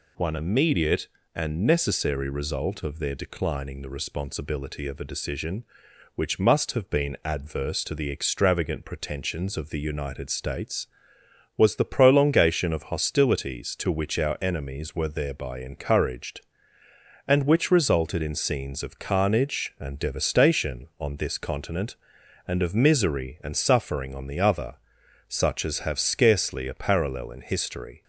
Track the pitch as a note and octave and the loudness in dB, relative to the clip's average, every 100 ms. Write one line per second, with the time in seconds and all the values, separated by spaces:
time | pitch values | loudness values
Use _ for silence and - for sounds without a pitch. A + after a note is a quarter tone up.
0 | _ - E2+ D#2 D#2+ A2+ D#3+ G#2 D#2 F2+ | _ -4 -2 0 0 2 2 2 2 0
1 | - _ _ - D#2+ D#2 A2+ E3+ - - | -2 _ _ -4 -2 0 2 2 2 0
2 | D2+ C#2 C#2 C#2 D2 C#2 E2 G#2 D#2 D2+ | 0 -2 -2 -2 -2 -2 -2 -4 -6 -4
3 | D2 C#2 F2+ - F2 C#2+ C#2 C2+ C2+ C2+ | -4 -4 -10 -4 -2 -2 -4 -8 -8 -6
4 | - D2 C#2+ - D2+ D2 C2+ - C#2 C2+ | -6 -4 -4 -6 -4 -4 -4 -6 -8 -6
5 | D2 D2 - C#2+ D#2+ G2+ - - - - | -8 -6 -4 -4 -4 -6 -8 -20 -20 -20
6 | - - D#2+ - G2+ D3 - A#2 - D2+ | -12 -4 -4 2 4 4 2 -4 -2 -2
7 | C#2+ C2+ D#2+ D2+ C#2+ C#2+ C#2 D#2 - D2+ | -2 -4 -4 -4 -4 -4 -2 -4 -4 -4
8 | D2 C#2 - - F#2+ F2 D#2+ C#2+ - D2 | -4 -2 -4 2 4 4 0 -4 -8 -10
9 | - C#2+ - D#2+ F#2+ - D2 D2+ D2+ D2 | -6 -6 -6 -4 -2 -4 -4 -4 -2 -4
10 | C#2+ C2 C#2 - - C#2 G#2+ - - _ | -6 -6 -6 -4 -2 -4 -6 -8 -10 _
11 | _ _ _ _ _ - A2 - - - | _ _ _ _ _ 4 4 4 -2 6
12 | C3 C#3+ D3 A#2+ E2 - E2+ D#2+ - D#2+ | 8 8 6 6 4 2 -2 -2 -4 -2
13 | - - C3+ G2 - B1 - - - D#2 | 0 2 4 2 -2 -8 -10 -4 -2 0
14 | D#2 - D2+ - F#2 E2+ C#2 C2+ D2+ - | -2 -2 -2 0 -2 -2 -4 -6 -6 -4
15 | D#2+ D#2 C#2+ C2+ C2 B1+ C2 C#2+ - A2 | -4 -2 -4 -4 -8 -8 -10 -10 2 2
16 | C#2+ B1 - - _ _ _ _ - - | 2 -2 -12 -16 _ _ _ _ -20 -20
17 | - - - C#3+ C#3 E3 - F3+ D3+ F2 | -20 -20 0 2 6 4 6 4 6 2
18 | D#2+ F2 D#2 D2+ - C#2+ C2+ C2+ C#2+ - | 2 -2 -2 -2 -2 -4 -4 -8 -8 -10
19 | - F#2+ G2 A2 C#3 - - _ C#2+ C#2 | 0 2 4 2 0 -2 -8 _ -8 -4
20 | D2+ C#2 - - D3 - D2+ A#1+ C2 _ | -4 -2 0 4 4 4 -4 -6 -14 _
21 | D2 C#2+ D2+ - - D2 D2 E2+ A2 - | -6 -2 -4 -4 -4 -4 -4 -4 -4 -8
22 | _ _ - - - F2+ F2 G#2+ C#3 D3 | _ _ -20 -16 -4 0 2 4 4 6
23 | F#2 C#2 C2 C#2+ D2+ D2+ - B2 - D2 | 2 0 -6 -8 -6 -2 4 2 2 -6
24 | C2+ C2+ C2+ D2 G2+ F#2 A#1+ - _ _ | -4 -8 -6 2 2 2 -6 -12 _ _
25 | _ _ _ - E2 - D#2+ - D#2 D2+ | _ _ _ 0 0 0 -4 -2 -4 0
26 | - - A#2 G2 - C2+ C2 - - F#2+ | 0 4 6 6 2 -4 -6 -4 2 2
27 | C#2+ B1+ A#1 B1+ - F2+ - C#2 A#1 A#1+ | 2 -4 -8 -10 -4 -2 -2 -8 -12 -14